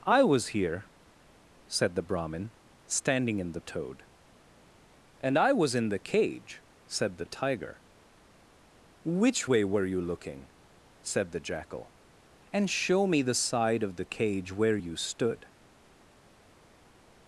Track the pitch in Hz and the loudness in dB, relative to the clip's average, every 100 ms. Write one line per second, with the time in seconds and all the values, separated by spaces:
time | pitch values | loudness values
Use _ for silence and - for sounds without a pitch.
0 | - 247 247 135 - 107 87 85 - - | 6 6 6 4 2 0 0 -2 -8 -20
1 | - - - - - - - - 107 90 | -20 -20 -20 -20 -20 -20 -8 0 2 0
2 | 87 92 80 80 110 - - - - - | -2 -4 -2 -6 -8 -12 -20 -20 -6 -2
3 | - 131 120 104 87 82 - 90 65 67 | 0 0 0 -2 -4 -8 -8 -8 -8 -12
4 | - - - - - - - - - - | -20 -20 -20 -20 -20 -20 -20 -20 -20 -20
5 | - - 135 143 226 277 147 120 113 98 | -20 -6 0 2 4 4 2 2 0 -4
6 | - 208 160 64 - - - - - - | 0 0 0 -4 -14 -20 -20 -20 -10 -4
7 | 107 87 - - 135 120 65 - - - | -2 -4 -12 -4 -4 -4 -8 -16 -20 -20
8 | - - - - - - - - - - | -20 -20 -20 -20 -20 -20 -20 -20 -20 -10
9 | 160 175 240 247 - 120 98 101 92 92 | -4 2 2 2 2 2 4 2 0 0
10 | 87 85 - 69 65 - - - - - | -2 -6 -8 -14 -18 -20 -20 -20 -20 -16
11 | - - 92 85 - 82 76 - - - | -4 -4 -2 -6 -6 -8 -8 -14 -14 -20
12 | - - - - - 202 196 - - 185 | -20 -20 -20 -20 -6 -2 0 -2 2 2
13 | 196 156 127 120 - 123 113 113 104 90 | 4 2 2 0 0 0 2 2 -2 -6
14 | 90 - 110 98 90 95 110 104 87 80 | -10 -2 0 0 -4 0 2 2 -2 -6
15 | - - 117 - - - - - - - | -8 -2 -2 -2 -12 -20 -20 -20 -20 -20
16 | - - - - - - - - - - | -20 -20 -20 -20 -20 -20 -20 -20 -20 -20
17 | - - | -20 -20